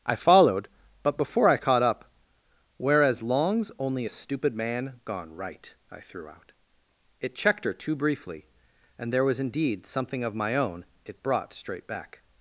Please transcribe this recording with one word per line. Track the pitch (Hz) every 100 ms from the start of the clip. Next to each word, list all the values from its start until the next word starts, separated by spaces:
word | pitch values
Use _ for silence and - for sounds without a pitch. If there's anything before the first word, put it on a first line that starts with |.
I | -
followed, | 120 - 190 151 95 - _ _ _
but | 147 139
before | 143 226 214
I | 135
caught | - 123
up, | 120 107 - _ _ _ _ _ _ _
"Whereas | 131 147 143 110
Long's | 113 131 165 226 208 -
only | 135 131
a | 113
stupid | - - 139 147
man | 110 113 120 135 120
gone | - 95 82
right?" | 80 95 76 - _ _
I | 90
threw | - 90 78
out. | 76 _ _ _ _ _ _ _ _
It | 131
checked | - - -
her | 117
too | 92 -
briefly, | 151 143 143 - 78 _ _ _ _ _ -
and | 117
there | 127
was | 135 127
indeed | 135 147 151 98 -
something | 135 123 131
of | 117
my | 107 107
own | 131 120 87 - _
it | - 98
brought | 135 120 -
straight | - - 90 -
back. | 104 - - _ _